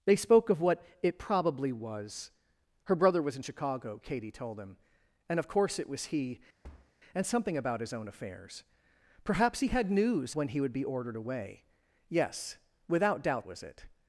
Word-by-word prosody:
They 200 - +8
spoke 230 +2 +7
of 195 -5 +4
what 175 0 +3 0.2
it 180 0 +2
probably 170 - +1
was; 105 - -8 0.5
her 190 - +4
brother 185 -1 +6
was 145 -3 -3
in 135 - -9
Chicago, 130 -6 -5
Katie 120 -7 -7
told 115 -2 -9
him, 95 -3 -14 0.5
and 170 0 +1
of 165 - -2
course 200 -1 +2
it - - -5
was 140 - -5
he, 130 -7 -3 0.7
and 190 +2 0
something 220 -6 0
about 125 -4 -2
his 115 +1 -6
own 110 -3 -7
affairs. 100 -1 -12 0.6
Perhaps 230 +4 +3
he 270 - +3
had 235 -4 +1
news 200 - +2
when 150 -2 -1
he 145 - -2
would 135 -2 0
be 135 +2 -3
ordered 125 -4 -5
away. 115 -3 -7 0.4
Yes, - - -1 0.3
without 185 +5 +3
doubt - - -1
was - - -13
it. - - -16
140 Hz, 180 wpm, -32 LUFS, 115-190 Hz, 0.7 s, They